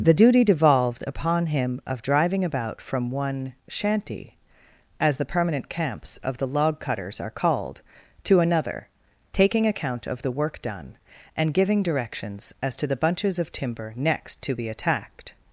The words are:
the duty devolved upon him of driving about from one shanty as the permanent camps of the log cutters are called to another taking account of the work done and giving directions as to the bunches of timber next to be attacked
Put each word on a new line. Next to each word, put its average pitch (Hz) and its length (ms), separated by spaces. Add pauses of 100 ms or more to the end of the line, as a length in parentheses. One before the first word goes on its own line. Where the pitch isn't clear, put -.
the 160 140
duty 240 280
devolved 143 640
upon 170 400
him 127 400
of 127 160
driving 170 420
about 131 380
from 123 300
one 135 420 (140)
shanty - 680 (680)
as 151 180
the 143 120
permanent 170 400
camps - 540
of 127 160
the 135 80
log 147 320
cutters 104 420
are 90 80
called 107 540 (400)
to 190 160
another 170 480 (440)
taking 220 360
account 131 400
of - 160
the 131 80
work 147 280
done 92 380 (400)
and 156 160
giving 196 300
directions 117 680 (120)
as 131 140
to 143 100
the 135 80
bunches 175 420
of 170 140
timber 113 440
next 143 460
to 131 140
be 117 160
attacked - 640 (200)